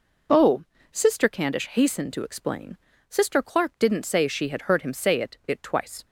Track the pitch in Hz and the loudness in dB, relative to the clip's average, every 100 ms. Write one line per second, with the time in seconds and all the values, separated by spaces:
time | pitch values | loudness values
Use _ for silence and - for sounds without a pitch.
0 | _ _ _ 302 277 - - _ _ - | _ _ _ 6 6 4 -6 _ _ 0
1 | 440 - 226 - 143 - - - 277 - | 0 2 0 0 -2 -2 -4 0 0 0
2 | 143 - - - - 113 - - _ _ | -6 -6 -8 -8 -8 -8 -10 -18 _ _
3 | _ - 415 285 - 339 339 _ 226 190 | _ -2 0 0 0 -2 -2 _ 0 0
4 | - 180 143 - 143 143 - 175 139 131 | 0 0 0 -2 -4 -6 0 0 0 -2
5 | 196 143 113 - - - - 139 - - | 0 0 -2 -10 -8 -8 -2 -4 -4 -18
6 | - | -18